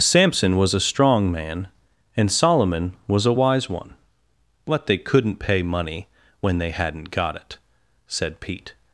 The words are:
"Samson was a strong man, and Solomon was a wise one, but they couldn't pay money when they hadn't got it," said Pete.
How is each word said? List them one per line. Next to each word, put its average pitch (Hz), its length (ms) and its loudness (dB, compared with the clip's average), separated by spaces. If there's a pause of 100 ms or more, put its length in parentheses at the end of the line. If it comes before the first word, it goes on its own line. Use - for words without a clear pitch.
"Samson 151 560 4
was 95 160 2
a 98 60 0
strong 110 520 2
man, 82 360 -6 (500)
and 104 140 2
Solomon 92 640 2 (120)
was 104 180 2
a 120 80 4
wise 131 380 0
one, - 260 -10 (680)
but 151 200 -4
they 98 120 2
couldn't 110 420 0
pay 95 220 -2
money 87 460 -6 (320)
when 90 180 0
they 85 140 -2
hadn't 80 400 -6
got 82 240 -2
it," - 220 -16 (500)
said 80 320 -6
Pete. - 340 -12 (200)